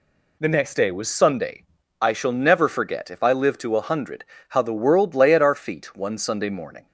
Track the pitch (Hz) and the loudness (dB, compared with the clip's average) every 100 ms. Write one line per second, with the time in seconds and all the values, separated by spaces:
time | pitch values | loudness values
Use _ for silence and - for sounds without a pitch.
0 | _ _ _ _ 156 156 135 - 104 90 | _ _ _ _ 0 0 0 0 0 0
1 | 110 - 170 131 101 - _ _ _ _ | -6 2 2 2 -6 -10 _ _ _ _
2 | 117 110 135 123 143 175 147 - 104 80 | -2 0 -4 0 2 4 2 -2 -4 -6
3 | - 90 120 131 139 131 120 110 - 160 | -8 -2 0 2 0 -2 -2 -2 -2 -6
4 | 101 69 - - _ 135 117 113 123 175 | -4 -12 -16 -20 _ -2 -2 -2 2 4
5 | 202 135 139 160 143 139 - 82 - - | 2 4 4 6 4 0 -8 -10 -14 -8
6 | 98 107 - 104 101 95 76 - _ | -8 -6 -4 -4 -4 -6 -10 -18 _